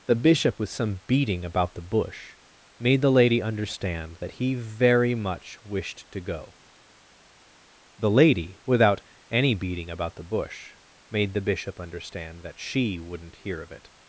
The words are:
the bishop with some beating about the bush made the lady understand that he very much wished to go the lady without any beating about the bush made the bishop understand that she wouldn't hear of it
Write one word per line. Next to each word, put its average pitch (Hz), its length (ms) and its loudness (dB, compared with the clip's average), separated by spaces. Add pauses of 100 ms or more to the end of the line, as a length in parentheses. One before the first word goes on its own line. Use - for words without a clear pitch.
the 120 100 4
bishop 135 440 4
with 107 120 -4
some 107 380 -4
beating 107 360 0
about 90 320 -2
the 90 60 -10
bush - 540 -4 (440)
made 131 220 2
the 135 100 4
lady 120 300 6
understand 95 720 -4
that 87 160 -8
he 127 220 -2
very 123 600 2
much 98 520 -6
wished 98 460 -6
to 95 100 -8
go 87 340 -8 (1400)
the 107 120 2
lady 107 560 4
without 110 360 4 (280)
any 127 240 2
beating 87 360 -4
about 85 260 -6
the - 80 -12
bush 87 520 -6 (340)
made 104 240 0
the 101 80 0
bishop 95 380 -4
understand 85 640 -12
that 82 140 -12
she 117 400 -2
wouldn't 85 380 -12
hear 87 260 -8
of 76 100 -14
it - 180 -18 (180)